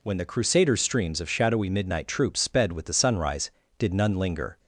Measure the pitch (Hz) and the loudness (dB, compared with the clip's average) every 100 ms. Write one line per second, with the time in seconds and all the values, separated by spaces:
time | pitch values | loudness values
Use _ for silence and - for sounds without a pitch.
0 | 110 95 85 - 110 170 175 113 - 131 | -2 -4 -2 -2 2 4 4 2 2 0
1 | 85 80 85 - 117 113 98 98 92 82 | 0 -4 -6 0 2 2 0 -2 -2 -4
2 | - - 123 - - 131 104 85 - - | -4 -2 0 0 0 0 0 -2 -4 0
3 | 131 101 73 73 - _ _ _ 107 95 | 2 2 -2 -4 -8 _ _ _ 0 2
4 | 107 95 92 71 62 - | 2 2 -2 -2 -6 -8